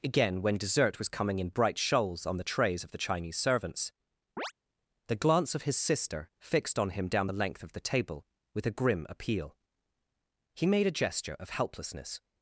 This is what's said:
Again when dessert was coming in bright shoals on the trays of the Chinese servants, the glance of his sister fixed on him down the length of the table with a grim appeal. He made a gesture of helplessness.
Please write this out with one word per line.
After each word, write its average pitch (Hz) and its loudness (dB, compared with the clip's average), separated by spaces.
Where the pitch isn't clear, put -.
Again 110 2
when 104 2
dessert 107 2
was - -6
coming 101 0
in 90 -2
bright 104 2
shoals 101 0
on 90 0
the 87 -4
trays 95 0
of - -14
the - -10
Chinese 85 -2
servants, 117 0
the 117 0
glance 160 4
of 147 -4
his 139 0
sister - -2
fixed - 0
on 98 2
him 92 -2
down 98 2
the 98 -2
length 98 -2
of 85 -14
the 90 -8
table 90 -2
with 107 -2
a 117 2
grim 107 2
appeal. 90 -4
He - 0
made 202 6
a 190 4
gesture - -2
of 87 -12
helplessness. - -6